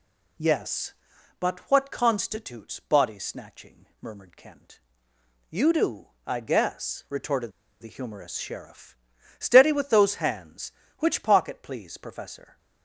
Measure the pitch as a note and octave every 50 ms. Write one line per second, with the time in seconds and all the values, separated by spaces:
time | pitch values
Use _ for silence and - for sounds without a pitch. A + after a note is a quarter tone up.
0 | _ _ _ _ _ _ _ _ D#3 D#3+ D3 A2 G2 - - - - - _ _
1 | _ _ _ - _ _ _ _ F3+ F3+ F3+ - - _ C#4 C4+ C4+ - - -
2 | B3 A#3 G#3+ G3+ - - - - - - B2 A2+ F#2 - - - _ _ D3+ D3
3 | C3 A2 G#2+ G2+ - - - C3+ A2 G#2 _ - - G2 - _ F2+ _ _ _
4 | - A#2 G#2+ G2+ F#2+ F#2 _ - - A2 - - _ _ - _ _ _ _ _
5 | _ _ _ _ _ _ _ _ _ _ D#3 F3+ B3+ D#4+ E4 D#4+ A3+ C#3 A2 G2
6 | - _ _ _ _ - B2+ B2 A2+ G#2+ D#3 G3+ B3 F3+ - - - - - -
7 | _ _ C#3 C#3 - - C#3+ B2+ A#2 G#2+ - _ _ _ _ _ A2 A2 - -
8 | C3 A2+ G#2+ G2+ F2 - - - - - A#2+ F#2+ D#2+ D#2 - - - - _ _
9 | _ _ _ _ _ - - _ - - - B3+ C4+ D#4 D4+ C#4+ C#4 - A3+ G#3+
10 | G3+ G3 - - E3 C3+ A2+ F#2+ E2+ D#2+ D#2+ - - - _ _ _ _ _ _
11 | D4+ E4 - - - G#3+ G#3 F#3 F3 - - _ - - C3+ A#2 F#2+ E2 - -
12 | - - - - G#2 F#2 - - - - _ _ _ _ _ _